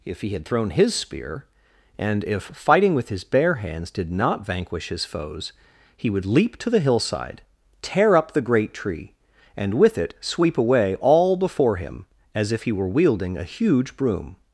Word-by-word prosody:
If - - -10
he - - -5
had 75 - -7
thrown 115 -4 -2
his 205 +5 +3
spear - - -7 0.5
and 105 +1 -2
if 105 -3 -3
fighting 175 +4 +4
with 120 -3 -2
his 95 -4 -6
bare 155 - +3
hands 85 -5 -9
did 90 -4 -6
not 95 +2 -1
vanquish 90 -2 -6
his - - -4
foes, 75 +1 -9 0.4
he - - -3
would 100 -2 -3
leap 160 - +2
to 240 - -4
the 230 -2 +4
hillside, 115 - -1 0.4
tear 200 +2 +4
up 160 -1 +3
the 150 - +1
great 115 -4 +1
tree, - - -8 0.4
and 100 +1 -3
with 225 - +5
it - - -4
sweep 170 -2 0
away 115 -6 +3
all 175 +5 +5
before 185 -2 +1
him - - -11 0.3
as 105 +1 -1
if 115 - -2
he 120 - -2
were 95 -2 -2
wielding 90 0 +1
a 85 - -7
huge 130 - 0
broom. 125 -9 -3
115 Hz, 185 wpm, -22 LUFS, -, 0.5 s, with